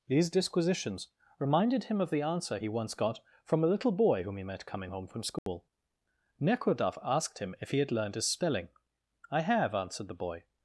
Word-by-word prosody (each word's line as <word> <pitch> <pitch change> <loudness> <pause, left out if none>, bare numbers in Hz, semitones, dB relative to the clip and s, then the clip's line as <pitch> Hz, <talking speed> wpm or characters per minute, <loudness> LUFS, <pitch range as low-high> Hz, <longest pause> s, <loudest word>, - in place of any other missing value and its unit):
These 160 +6 +4
disquisitions 175 - +1 0.3
reminded 205 - +3
him 220 -3 0
of 185 -3 +1
the 150 -2 +1
answer 170 +3 -2
he 110 - -4
once 110 -1 -3
got - - -1 0.2
from 160 0 +2
a - - +6
little 210 +7 +3
boy 220 +4 +4
whom 100 -1 -7
he 95 - -8
met 95 0 -9
coming 95 -3 -8
home 95 -1 -8
from 115 +4 -9
school. 90 -3 -5 0.8
Nekhludoff - - +2
asked - - 0
him 95 -3 -6
if - - -9
he 140 - +2
had 140 -2 +2
learned 110 -3 -1
his 110 - +1
spelling. - - +1 0.6
"I 155 +3 +2
have," 225 +2 +3
answered 95 +2 -3
the - - -9
boy. 85 -1 -7
130 Hz, 195 wpm, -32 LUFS, -, 0.8 s, a